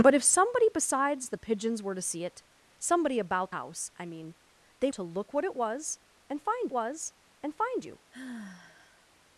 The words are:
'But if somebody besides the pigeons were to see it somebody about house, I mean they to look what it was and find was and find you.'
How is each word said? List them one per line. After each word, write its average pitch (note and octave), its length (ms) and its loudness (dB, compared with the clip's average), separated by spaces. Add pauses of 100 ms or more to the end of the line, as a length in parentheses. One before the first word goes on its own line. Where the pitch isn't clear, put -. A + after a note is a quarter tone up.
'But C4+ 140 10
if C#4 80 4
somebody A#4 500 6
besides C#4 560 0
the G3+ 80 -6
pigeons A3 460 -2
were G3 100 -4
to F#3 80 -6
see E3+ 220 -4
it - 200 -10 (360)
somebody D4+ 400 2
about F#3 360 0
house, C#3+ 440 -8
I F3+ 80 -10
mean D#3+ 280 -12 (460)
they C4+ 100 2
to C4+ 160 -4
look F3 280 -6
what D4 140 -2
it F#4+ 100 -4
was A#3+ 440 -4 (280)
and D4 140 -6
find G#4+ 320 -2
was B3 420 -4 (280)
and D4+ 140 -6
find A4+ 320 -2
you.' - 160 -16 (1400)